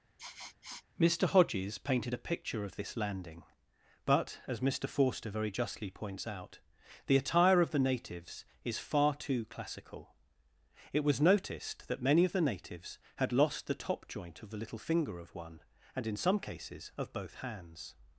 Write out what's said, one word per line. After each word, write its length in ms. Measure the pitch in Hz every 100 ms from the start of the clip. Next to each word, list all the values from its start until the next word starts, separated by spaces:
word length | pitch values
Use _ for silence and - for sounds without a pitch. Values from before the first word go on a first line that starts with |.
| _ _ - - - - - - _ -
Mister 280 | 165 - 165
Hodges 500 | 190 170 95 95 -
painted 380 | - 127 113
a 160 | 117 -
picture 360 | 170 - 113
of 120 | 101 -
this 200 | - 120
landing, 460 | 104 95 85 82 - _ _ _ _ _
but, 340 | - 139 - - -
as 160 | 113
Mister 240 | 131 - -
Forster 420 | - 127 - 110
very 220 | 107 107
justly 400 | 101 117 - 101
points 340 | - 104 95
out, 360 | 113 98 92 - _ _ - - -
the 80 | 135
attire 440 | 135 170 185 185
of 120 | 160
the 80 | 147
natives 640 | 131 127 - 87 82 - - _
is 160 | 123 110
far 380 | - 147 147 139
too 280 | - 127 110
classical. 680 | - 101 - - 85 - _ _ _ _ _ _ - -
It 100 | 151
was 180 | 147 127
noticed 680 | 156 202 - 78 - - -
that 140 | 127
many 220 | 143 160
of 60 | 180
the 100 | 185
natives 600 | 151 98 - 87 - - - -
had 160 | 127
lost 340 | 123 151 - -
the 80 |
top 320 | - - - -
joint 380 | 110 87 -
of 60 | 101
the 60 | 104
little 220 | 110 110
finger 400 | - 165 135 87
of 160 | 85
one, 280 | 92 82 82 _ _ - 131
and 100 | 113
in 100 | 104
some 220 | 175 208
cases, 540 | - 85 - 80 - -
of 160 | 131
both 220 | 107 95 -
hands. 600 | 127 104 85 82 - - -